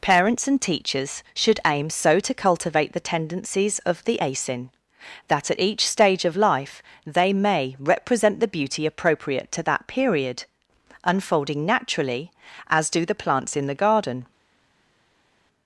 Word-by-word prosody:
Parents 195 +7 +4
and 275 0 +3
teachers 140 - -2
should 220 -1 +3
aim 150 +1 +1
so 160 0 +4
to 255 +6 -2
cultivate 170 - +1
the 175 - -6
tendencies 180 +5 -2
of 175 -1 -3
the 230 - 0
asin 130 -2 -4 0.6
that 145 -2 0
at - - -2
each 200 +3 +2
stage 190 -5 +4
of 175 +1 0
life 190 -10 +1 0.2
they 175 +5 +2
may 195 -10 +1
represent 210 - +2
the 230 - +2
beauty 155 - -4
appropriate 155 -3 -1
to 165 - -4
that - - -1
period, 155 - -1 0.6
unfolding 165 -5 0
naturally, 170 - -1 0.4
as 155 0 +3
do 170 0 0
the 210 - -2
plants 135 -7 -2
in 145 -1 -2
the 140 - -4
garden. 150 - +1
170 Hz, 140 wpm, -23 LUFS, 145-200 Hz, 0.6 s, Parents